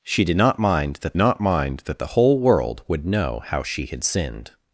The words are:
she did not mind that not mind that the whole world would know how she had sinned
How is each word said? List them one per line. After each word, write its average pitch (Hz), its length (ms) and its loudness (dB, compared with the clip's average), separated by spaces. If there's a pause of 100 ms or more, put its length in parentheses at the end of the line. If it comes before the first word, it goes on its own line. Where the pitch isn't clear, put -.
she - 200 0
did 85 140 2
not 113 220 4
mind 78 420 0
that - 160 -6
not 107 240 2
mind 73 440 0
that - 140 -8
the - 80 -6
whole 131 320 4
world 80 480 2
would 78 180 -2
know 85 400 -2
how 69 180 -4
she - 220 -6
had 65 180 -8
sinned 62 480 -4 (220)